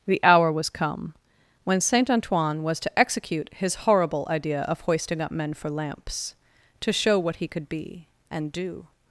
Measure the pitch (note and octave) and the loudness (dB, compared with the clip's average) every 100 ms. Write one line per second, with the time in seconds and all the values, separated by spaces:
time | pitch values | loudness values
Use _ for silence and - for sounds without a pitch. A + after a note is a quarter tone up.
0 | - F#3+ F3+ F3 E3 D#3 D#3+ - D#3 - | 0 4 8 8 6 0 -6 -4 -4 -4
1 | D#3+ - _ _ _ _ - F#3+ - A#3+ | -10 -14 _ _ _ _ 0 0 4 2
2 | B3+ A#3+ - F3+ D#3 D3+ D#3 E3 - - | 4 0 2 0 0 -2 -2 -2 -2 0
3 | B3 - - D#3+ - - F#3+ - - G3+ | 0 0 -4 -6 -6 -4 -4 0 4 4
4 | E3 D3+ - D#3+ D#3 C#3+ - D#3 - E3 | 4 -2 -2 -4 -2 -4 -2 -4 0 -2
5 | - D#3+ D#3+ D#3+ D3+ D3+ D#3 D3+ D3+ - | -2 -4 -4 -4 -4 -6 -6 -4 -6 -8
6 | - - - _ _ _ _ _ - G#3 | -10 -8 -10 _ _ _ _ _ -2 0
7 | A3 G3+ E3+ - E3 E3+ D3 D#3+ - F3 | 2 2 2 -4 -6 -8 -8 -10 -10 -16
8 | D#3 _ _ D#3+ D3+ E3+ F#3 E3+ E3+ _ | -20 _ _ -8 -6 -6 -8 -10 -16 _
9 | _ | _